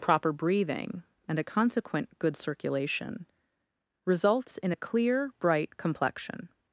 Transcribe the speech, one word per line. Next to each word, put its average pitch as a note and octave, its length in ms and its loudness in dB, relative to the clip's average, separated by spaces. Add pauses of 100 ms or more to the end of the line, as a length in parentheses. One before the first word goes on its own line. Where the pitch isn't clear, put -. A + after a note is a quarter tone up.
Proper D#3+ 320 4
breathing, E3+ 680 -2 (240)
and D#3+ 100 0
a D#3+ 60 0
consequent - 760 0
good D#3 160 0
circulation, C#3+ 920 -4 (760)
results G3+ 540 2
in F#3 140 -2
a E3+ 80 0
clear, B3 640 0
bright D#3+ 360 2
complexion. - 720 -4 (240)